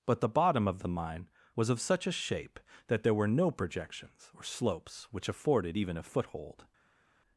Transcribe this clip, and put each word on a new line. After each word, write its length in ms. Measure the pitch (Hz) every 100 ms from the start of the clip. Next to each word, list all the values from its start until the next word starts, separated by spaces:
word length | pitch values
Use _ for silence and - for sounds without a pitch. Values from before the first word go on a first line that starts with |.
| -
But 120 | 117
the 100 | 120
bottom 380 | 151 180 135 101
of 120 | 92
the 80 | 90
mine 420 | 87 82 82 87 _ _
was 160 | - 113
of 100 | 120
such 240 | - 185
a 60 | 190
shape 480 | 170 - 87 - - _ -
that 200 | - 110
there 100 | 117
were 160 | 104 104
no 200 | 127 180
projections 800 | - 90 92 78 - - _ -
or 100 | -
slopes 640 | - - 117 82 - -
which 240 | - 98 -
afforded 480 | - - 135 87 85
even 180 | 92
a 80 | 82
foothold. 640 | - 135 - 78 73 - - _ _ _ _ _ _